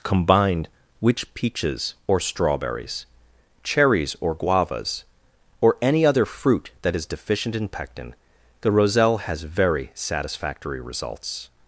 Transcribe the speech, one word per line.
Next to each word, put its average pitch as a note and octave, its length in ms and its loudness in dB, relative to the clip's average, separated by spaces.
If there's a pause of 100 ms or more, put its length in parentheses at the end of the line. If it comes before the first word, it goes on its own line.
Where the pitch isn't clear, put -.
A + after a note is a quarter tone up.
Combined F#2 640 2 (320)
which - 340 0
peaches - 600 -6 (120)
or F#2+ 120 2
strawberries, C2 840 -4 (580)
cherries A2+ 560 2
or D#2+ 160 -2
guavas, D#2+ 720 -2 (580)
or A2+ 200 6
any D#3 240 4
other C3 200 4
fruit - 460 0 (100)
that F2 140 0
is D#2+ 100 -4
deficient G#2+ 500 -4
in G#2+ 120 -4
pectin, B1+ 480 -12 (460)
the A2 100 2
roselle G#2+ 480 4
has E2 240 -6
very D#2+ 500 0
satisfactory C#2+ 880 -8
results. - 680 -12 (180)